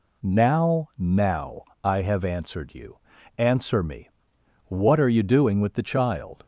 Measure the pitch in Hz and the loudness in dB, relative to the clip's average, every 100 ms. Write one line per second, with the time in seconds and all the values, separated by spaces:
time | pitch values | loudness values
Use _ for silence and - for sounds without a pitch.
0 | _ _ 98 98 120 156 165 165 156 - | _ _ 0 2 4 4 2 0 -4 -6
1 | 90 95 101 82 67 - - _ 98 98 | 0 2 2 -2 -8 -14 -20 _ -2 -2
2 | 95 101 92 87 80 87 73 - 55 - | 0 -2 -2 -6 -8 -10 -12 -16 -20 -20
3 | _ - - - 120 127 - 113 82 60 | _ -20 -20 -2 0 0 0 -2 -2 -8
4 | - _ _ _ _ _ _ 95 107 156 | -16 _ _ _ _ _ _ 2 4 4
5 | 131 117 98 131 131 101 104 - 107 135 | 4 2 4 4 4 2 -2 -4 -4 -2
6 | 127 85 98 - | -2 -4 -10 -18